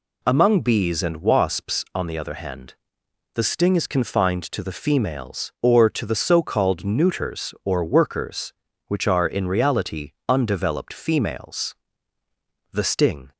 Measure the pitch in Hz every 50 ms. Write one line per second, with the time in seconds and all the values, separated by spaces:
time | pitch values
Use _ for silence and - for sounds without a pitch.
0 | _ _ _ _ _ 127 127 143 170 214 214 175 113 120 113 107 92 87 85 80
1 | 90 82 80 78 82 107 127 131 90 80 - - _ - - - - _ _ 95
2 | 90 85 80 80 76 76 76 - 78 71 65 67 65 - - _ _ _ _ _
3 | _ _ _ _ _ _ _ - 113 - - - 175 185 185 170 - - - 135
4 | 120 - - 113 95 92 90 90 85 - - - 87 95 90 - - 147 147 139
5 | 107 85 76 69 64 - - - - - _ _ - 123 120 120 113 110 _ -
6 | 120 101 110 - - - 175 170 165 - - 110 95 92 95 87 90 98 104 131
7 | 165 185 - - 73 64 - - - - - - _ 98 92 90 85 82 110 160
8 | 165 - - 87 65 - - - - - _ _ _ _ _ _ _ _ 104 98
9 | - 107 92 90 87 80 - 101 95 90 92 107 127 143 135 110 92 - 82 78
10 | 73 71 _ _ _ - 127 135 127 104 104 85 92 82 76 73 - - - -
11 | - - 160 151 110 82 64 - - - - - - - - _ _ _ _ _
12 | _ _ _ _ _ _ _ _ _ _ _ _ _ _ - 101 101 - - -
13 | 151 120 82 71 65 69 _